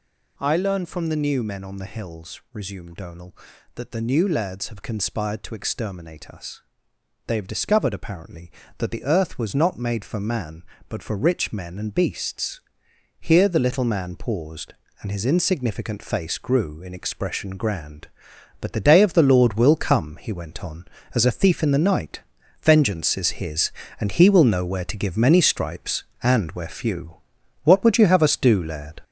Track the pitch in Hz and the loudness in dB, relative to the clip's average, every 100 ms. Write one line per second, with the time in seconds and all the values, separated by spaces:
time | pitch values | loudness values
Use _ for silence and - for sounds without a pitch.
0 | _ _ _ _ 143 165 196 196 175 180 | _ _ _ _ 0 0 0 -2 -4 -4
1 | 165 156 147 139 110 98 95 98 98 113 | -2 0 0 0 -2 -6 -8 -8 -8 -8
2 | 92 82 82 - _ 107 95 98 85 82 | -8 -10 -14 -18 _ -10 -8 -10 -12 -10
3 | 90 85 87 - - - _ - 123 110 | -10 -12 -16 -18 -20 -20 _ -12 -8 -4
4 | 113 143 196 139 98 95 - 101 - 110 | 0 2 2 0 -2 -6 -10 -8 -6 -4
5 | - 107 107 107 - 110 - - 110 92 | -4 -4 -4 -4 -8 -8 -8 -4 -6 -6
6 | 80 78 - - - - _ _ _ _ | -12 -14 -16 -16 -16 -16 _ _ _ _
7 | _ _ - 113 95 - - 214 147 95 | _ _ -4 -4 -4 -8 0 2 2 -4
8 | - 90 - 85 85 - - - 113 113 | -8 -10 -12 -16 -16 -20 -20 -6 -4 -4
9 | 135 170 185 - 110 139 170 - 120 117 | 0 0 0 -4 -2 2 0 0 -4 -4
10 | - 101 104 117 80 82 - - - 107 | -4 -6 -2 -4 -6 -12 -18 -20 -12 -10
11 | - 101 143 180 - 104 87 90 107 101 | -6 0 0 0 -6 -6 -8 -6 -4 0
12 | 180 - - - - - _ _ _ _ | -2 -2 -10 -8 -10 -10 _ _ _ _
13 | _ _ - 165 196 170 123 - 123 101 | _ _ 2 4 4 2 0 0 0 0
14 | 90 87 - 98 78 80 - - _ _ | -4 -6 -4 -4 -6 -12 -14 -18 _ _
15 | 101 101 113 170 - 160 123 - 104 104 | -6 -4 0 0 0 -2 -2 -4 -6 -8
16 | - 101 82 - - 127 80 78 90 90 | -4 -4 -4 -8 0 0 0 -8 -10 -10
17 | - - 98 - 98 95 110 95 76 76 | -10 -6 -6 -6 -8 -4 -2 -2 -6 -14
18 | - _ - - _ - 107 113 101 170 | -18 _ -20 -20 _ -10 -6 2 6 8
19 | 208 - 139 127 120 104 123 156 - 127 | 6 6 6 6 6 6 4 4 4 2
20 | 76 76 - 90 82 - 85 80 - - | 0 -8 -8 -8 -8 -8 -8 -10 -14 -20
21 | - 120 120 - 196 - 151 139 180 156 | -6 0 0 4 2 4 2 2 2 0
22 | - - _ _ _ _ - 156 135 85 | -4 -14 _ _ _ _ 4 6 4 0
23 | - - 90 - 85 78 - - - - | -4 -2 -4 -4 -4 -4 -4 -6 -18 -6
24 | 104 - 190 190 131 92 90 92 90 101 | -2 6 6 8 4 2 -2 -4 -6 -4
25 | 101 92 120 180 - - 76 85 - - | -4 2 4 4 2 -2 -6 -6 -8 -8
26 | - _ 123 127 82 90 82 - 117 87 | -10 _ 0 0 0 -6 -10 -6 -4 -4
27 | 80 - _ _ _ _ 151 196 226 220 | -8 -16 _ _ _ _ 4 6 6 6
28 | 196 180 151 - 131 101 80 76 73 - | 4 6 4 4 4 4 0 -8 -10 -14
29 | - | -18